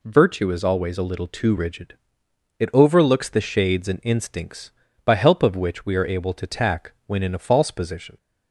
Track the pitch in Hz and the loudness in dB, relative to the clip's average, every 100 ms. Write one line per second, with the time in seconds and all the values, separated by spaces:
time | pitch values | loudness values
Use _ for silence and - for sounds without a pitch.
0 | 113 123 180 - 98 87 95 92 87 90 | 2 4 4 2 -4 -2 0 -2 -2 -4
1 | 92 90 87 - 113 98 85 - 87 - | -6 -6 -8 -2 0 0 -4 -8 -18 -20
2 | _ _ _ _ _ _ 113 131 147 175 | _ _ _ _ _ _ 0 4 6 6
3 | 147 127 - 107 - - 95 92 95 92 | 4 2 0 -4 -2 -2 0 0 -2 -6
4 | 117 117 - 85 82 - - _ _ _ | -2 -2 -2 -10 -12 -16 -20 _ _ _
5 | - 110 127 180 117 95 90 - - 95 | 0 4 4 4 0 0 -6 -6 -4 -2
6 | 95 92 92 90 95 - 113 82 - _ | -2 -4 -4 -6 -10 -4 -2 -2 -10 _
7 | - 101 95 92 - 127 156 - 85 85 | -6 -4 -2 -6 0 2 2 -4 -8 -10
8 | - - _ _ _ | -14 -20 _ _ _